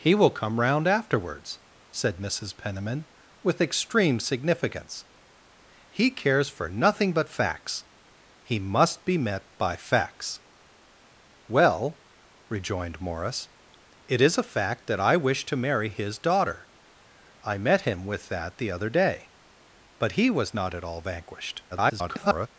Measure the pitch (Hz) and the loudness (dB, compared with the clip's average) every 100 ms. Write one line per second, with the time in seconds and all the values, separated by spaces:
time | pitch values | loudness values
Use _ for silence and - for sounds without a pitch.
0 | 156 208 160 - 107 113 120 147 165 214 | 4 6 6 4 -2 2 2 2 2 0
1 | 226 120 87 73 - - - - - - | 0 -2 -2 -10 -14 -16 -20 -20 -14 -2
2 | 117 85 98 - 101 - 107 98 104 135 | -2 -2 -6 -6 -8 -8 -8 -6 -4 -6
3 | 160 - - - 190 170 170 - - 226 | -8 -20 -20 -4 -2 0 0 0 0 2
4 | 180 120 - 131 151 170 113 90 78 - | 4 2 0 -2 0 0 -2 -6 -12 -16
5 | - - - - - - - - - - | -16 -20 -20 -20 -20 -20 -20 -20 -12 0
6 | 247 - 143 135 139 - 82 98 180 208 | 0 2 2 2 0 -6 -8 2 2 2
7 | 202 165 151 - 101 76 - - - - | 0 0 -2 0 -2 -2 -8 -10 -12 -20
8 | - - - - - 113 95 107 170 - | -20 -20 -20 -20 -4 -4 0 2 2 2
9 | - 180 113 98 - - 92 85 - 123 | -2 0 0 -4 -8 -4 -4 -4 0 2
10 | - - - - - - - - - - | 2 -8 -12 -12 -18 -20 -20 -20 -20 -20
11 | - - - - - 120 165 85 131 - | -20 -20 -20 -20 0 4 6 4 -4 -6
12 | - - - - - 107 90 95 87 80 | -20 -20 -20 -20 -8 -6 -4 -4 -4 -6
13 | 90 82 95 - - - - - - - | -6 -4 -4 -6 -10 -20 -20 -20 -20 -20
14 | - 127 143 175 233 - 98 120 - 98 | -2 4 4 4 -2 -2 -2 -2 -2 2
15 | 101 175 131 135 - 135 127 127 107 - | 4 4 2 0 -2 -2 0 0 -2 -4
16 | 104 107 165 190 170 85 - - - - | -6 -2 0 2 0 -4 -14 -20 -20 -20
17 | - - - - - 101 113 190 135 90 | -20 -20 -20 -12 -6 0 4 4 2 -2
18 | 95 101 - 92 82 - 110 90 107 143 | -4 -6 -6 -6 -6 -6 -6 -4 0 2
19 | 190 98 - - - - - - - - | 0 -2 -12 -20 -20 -20 -20 -20 -20 -4
20 | 110 - 254 175 104 107 92 87 85 85 | -2 2 2 2 -2 -2 -4 -6 -8 -8
21 | 90 85 - - - - - 90 113 104 | -8 -10 -12 -14 -12 -12 -10 0 0 0
22 | 87 - - 165 117 | -6 -2 0 0 -2